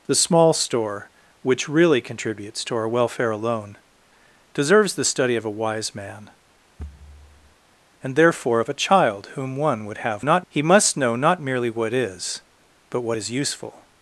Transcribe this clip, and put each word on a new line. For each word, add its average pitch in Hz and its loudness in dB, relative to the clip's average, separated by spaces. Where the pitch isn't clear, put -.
The 139 2
small 165 4
store 107 -4
which 127 0
really 151 4
contributes 107 -8
to 131 -4
our 113 -2
welfare 120 0
alone 107 -4
deserves 180 2
the 135 -2
study 123 0
of 110 -4
a 110 -2
wise 110 -4
man, 104 -14
and 135 -8
therefore 151 4
of 113 0
a 135 -4
child 127 2
whom 131 -8
one 135 -2
would 104 -12
have 110 -4
not. 165 0
He 147 -2
must 180 4
know 120 2
not 160 0
merely 127 -2
what 113 -2
is, 98 -4
but 123 -4
what 117 -2
is 104 -8
useful. 131 -8